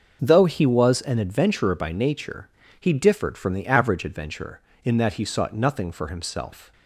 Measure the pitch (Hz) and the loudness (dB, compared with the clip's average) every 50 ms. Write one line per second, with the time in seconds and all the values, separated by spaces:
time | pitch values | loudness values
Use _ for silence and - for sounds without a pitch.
0 | _ _ _ _ 135 120 160 180 190 165 - - 156 131 120 120 120 123 127 - | _ _ _ _ 4 6 6 6 6 4 2 2 2 4 6 6 6 4 4 2
1 | - 135 123 117 107 90 98 - 160 214 196 - 120 98 90 - 80 80 82 95 | -2 -2 -2 -2 -2 -2 0 0 0 0 0 0 0 -2 0 -2 -4 -6 -4 -2
2 | 120 143 147 - - - - - - _ _ _ _ _ _ _ - 180 156 131 | -2 -2 -4 -6 -10 -14 -14 -14 -18 _ _ _ _ _ _ _ -2 -2 0 4
3 | - 208 202 - - 71 - - - 98 92 95 - 110 131 123 120 120 92 82 | 4 2 2 2 -4 -6 -6 -4 -4 -4 -4 -4 -2 2 2 2 4 2 0 -2
4 | - - - - 76 76 - - - - 87 - _ _ _ _ _ 127 117 117 | -4 -10 -8 -8 -10 -10 -10 -12 -12 -14 -14 -20 _ _ _ _ _ 0 0 2
5 | 113 107 - - 107 - - - 90 - 110 107 117 147 143 - 95 85 82 - | 2 0 -2 -4 -8 -6 -4 -4 -4 -4 -4 -2 -2 -2 -2 -4 -8 -8 -8 -8
6 | 78 78 92 85 - - - - - - - - - _ _ _ _ | -8 -8 -8 -10 -10 -10 -8 -8 -10 -10 -14 -20 -20 _ _ _ _